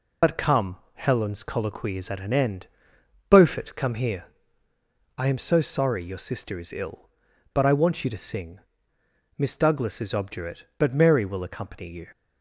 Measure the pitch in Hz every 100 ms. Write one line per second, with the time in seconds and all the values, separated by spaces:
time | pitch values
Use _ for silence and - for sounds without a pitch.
0 | _ _ 160 - - 131 95 92 _ -
1 | - 123 104 101 - 120 107 - 107 95
2 | 92 95 98 135 123 95 - _ _ _
3 | _ _ _ 196 170 - - - 131 113
4 | 123 92 - _ _ _ _ _ _ _
5 | _ - 135 131 - 170 151 - 135 104
6 | 87 92 - 120 - 90 85 - 87 -
7 | _ _ _ _ _ - 135 143 170 170
8 | 131 107 - 107 82 87 _ _ _ _
9 | _ _ _ - 143 - 156 147 113 -
10 | 107 104 98 - 85 - - _ 147 135
11 | 165 147 98 95 90 - 101 - 85 85
12 | 82 - _ _